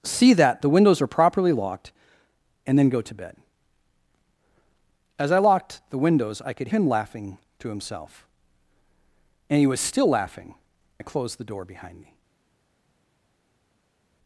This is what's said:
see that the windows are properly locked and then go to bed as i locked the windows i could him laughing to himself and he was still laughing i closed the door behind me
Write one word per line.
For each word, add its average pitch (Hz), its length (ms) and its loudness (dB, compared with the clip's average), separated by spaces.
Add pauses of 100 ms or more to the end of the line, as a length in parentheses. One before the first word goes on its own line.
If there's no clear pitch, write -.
see 247 300 4
that 151 300 2
the 143 80 0
windows 185 320 6
are 135 60 0
properly 175 460 2
locked 98 380 -6 (760)
and 131 100 2
then 139 120 4
go 123 120 -2
to 110 140 -16
bed 95 220 -16 (1800)
as 143 140 -4
i 185 80 2
locked 196 500 0
the 135 80 -8
windows 131 440 0
i 131 120 -10
could 131 160 -10
him 208 200 -2
laughing 104 500 -4 (220)
to 120 100 -10
himself 101 580 -14 (1200)
and 147 100 2
he 143 60 4
was 131 140 0
still - 280 -2
laughing 92 480 -4 (420)
i - 60 -20
closed - 360 -8
the 117 60 -14
door 98 200 -14
behind 90 360 -20
me - 160 -20 (2000)